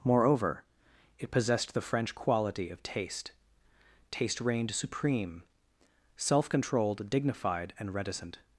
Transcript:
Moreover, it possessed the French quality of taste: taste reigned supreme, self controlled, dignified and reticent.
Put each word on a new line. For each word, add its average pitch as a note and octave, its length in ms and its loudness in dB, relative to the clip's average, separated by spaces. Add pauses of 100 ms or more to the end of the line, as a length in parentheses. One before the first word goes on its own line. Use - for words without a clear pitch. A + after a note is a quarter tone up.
Moreover, B2 600 4 (560)
it - 120 -8
possessed A#2+ 420 2
the A#2 80 0
French A#2 340 -2
quality G#2 540 0
of F2+ 120 -12
taste: - 520 -6 (760)
taste - 320 -4
reigned A#2 300 0
supreme, G2+ 720 -2 (760)
self - 320 2
controlled, G#2 640 0
dignified G#2 680 0
and G2 160 -8
reticent. G2 440 -6 (200)